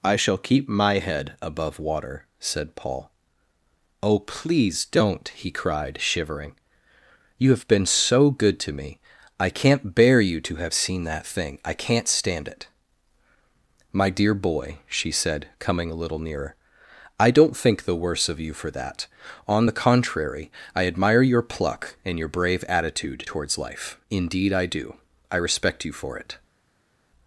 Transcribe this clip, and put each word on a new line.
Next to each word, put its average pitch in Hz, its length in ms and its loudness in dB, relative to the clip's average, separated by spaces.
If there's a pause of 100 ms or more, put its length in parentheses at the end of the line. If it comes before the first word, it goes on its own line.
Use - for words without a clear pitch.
"I 101 120 4
shall 101 220 0
keep 139 300 2
my 101 300 2
head 80 440 -4
above 78 360 -6
water," 76 480 -6 (140)
said - 360 -6
Paul. - 360 -8 (880)
"Oh, 104 160 4
please 131 680 0
don't!" 107 440 2
he - 220 -10
cried, 76 500 -4
shivering. 76 540 -4 (840)
"You 131 140 6
have 117 160 2
been 101 180 6
so 139 460 4
good 107 300 2
to 76 120 -6
me. 71 260 -10 (400)
I 95 120 0
can't 139 420 2
bear 123 260 8
you 87 220 0
to - 140 -6
have 82 180 -6
seen 92 300 -2
that 78 220 -6
thing. 73 380 -6
I 80 120 -4
can't - 320 -2
stand 82 400 -2
it." - 200 -16 (1300)
"My 98 160 2
dear 101 240 2
boy," 80 540 -4
she - 240 -4
said, 76 380 -4 (100)
coming 87 320 -2
a 82 100 -8
little 80 180 -6
nearer, 73 360 -8 (640)
"I 113 100 6
don't 143 260 6
think - 300 0
the 90 100 0
worse 85 320 -2
of 78 120 -6
you 80 160 -8
for 78 160 -8
that. 67 340 -10 (420)
On 107 200 4
the 117 80 2
contrary, 78 760 0 (280)
I 92 100 2
admire 98 360 4
your 123 180 4
pluck - 640 -6
and 87 120 -4
your 80 120 -4
brave 90 360 0
attitude 80 600 -4
towards - 340 -6
life. - 400 -10 (120)
Indeed 95 420 0
I 92 140 0
do. 80 320 -8 (340)
I 90 60 0
respect - 480 -2
you 73 80 -8
for 67 240 -10
it. - 200 -16 (880)